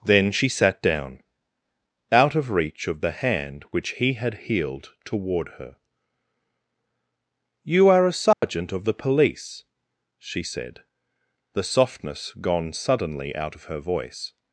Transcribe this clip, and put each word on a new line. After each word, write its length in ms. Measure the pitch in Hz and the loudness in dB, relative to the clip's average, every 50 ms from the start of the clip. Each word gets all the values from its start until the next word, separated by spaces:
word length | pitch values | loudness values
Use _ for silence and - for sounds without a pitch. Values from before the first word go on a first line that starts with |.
| _ | _
Then 280 | 104 208 101 139 202 | 6 6 6 6 4
she 180 | 196 - 139 127 | 0 0 -2 -2
sat 320 | - - 110 95 - _ | 2 4 2 2 2 _
down, 380 | - 87 80 76 67 65 65 65 _ _ _ _ _ _ _ _ _ _ _ _ _ _ _ _ _ _ | 0 0 0 0 -4 -8 -12 -16 _ _ _ _ _ _ _ _ _ _ _ _ _ _ _ _ _ _
out 220 | 113 120 135 147 143 | 6 6 6 6 2
of 160 | 156 139 127 | -2 -2 2
reach 380 | 104 87 80 76 _ - - | 2 2 2 0 _ -6 -6
of 140 | 92 82 76 | -6 -4 -2
the 100 | 90 85 | -2 -4
hand 540 | 78 - - 127 107 80 71 69 69 71 - _ | -2 -2 -2 -2 0 -2 -4 -8 -12 -16 -16 _
which 200 | - 90 - - | -4 -4 -4 -4
he 220 | - - 120 131 131 | -4 -2 -2 -2 -2
had 320 | 110 120 120 104 - - - | -2 -4 -6 -6 -6 -6 -2
healed 440 | 113 92 76 67 67 69 - - _ _ _ | -2 0 0 -2 -6 -10 -14 -18 _ _ _
toward 440 | - 113 104 95 92 90 85 80 - - - | -6 -6 -4 -2 -2 -2 -2 -2 -4 -10 -16
her. 160 | 65 64 69 _ _ _ _ _ _ _ _ _ _ _ _ _ _ _ _ _ _ _ _ _ _ _ _ _ _ _ _ _ _ _ _ _ _ _ _ _ _ | -16 -16 -16 _ _ _ _ _ _ _ _ _ _ _ _ _ _ _ _ _ _ _ _ _ _ _ _ _ _ _ _ _ _ _ _ _ _ _ _ _ _
"You 240 | 147 165 185 190 196 | 0 4 6 8 8
are 180 | 185 185 180 | 8 6 4
a 60 | 180 170 | 2 0
sergeant 580 | - - 214 214 _ - - - 85 90 92 | 2 2 2 4 _ 0 -4 -2 -6 -4 -4
of 140 | 98 92 98 | -6 -2 -2
the 100 | 110 104 | -2 -4
police," 680 | - - 135 135 147 147 95 - - - - - - _ _ _ _ _ _ _ _ _ _ _ | -2 -2 0 4 4 4 2 2 -6 -16 -16 -18 -18 _ _ _ _ _ _ _ _ _ _ _
she 240 | _ - - - 90 | _ -16 -8 -6 -6
said, 420 | 82 - - - 60 62 - - _ _ _ _ _ _ _ _ _ _ _ _ _ _ _ | -6 -6 -8 -8 -8 -10 -14 -20 _ _ _ _ _ _ _ _ _ _ _ _ _ _ _
the 100 | 98 95 | -6 -6
softness 680 | - - 131 127 123 - - - 76 73 - - - - 95 | 0 2 2 2 2 0 -10 -10 -10 -10 -10 -14 -16 -14 -4
gone 340 | 90 92 87 85 82 80 80 | 0 0 0 0 0 -4 -8
suddenly 600 | - - - 131 123 95 78 76 69 69 71 - | -6 0 0 0 0 0 -6 -4 -6 -8 -8 -6
out 200 | - 76 76 - | -6 -6 -8 -8
of 120 | - - | -14 -12
her 140 | - 78 76 | -10 -10 -8
voice. 540 | 73 87 90 80 62 64 - - - - _ _ _ _ | -4 -4 -4 -4 -4 -8 -12 -14 -16 -16 _ _ _ _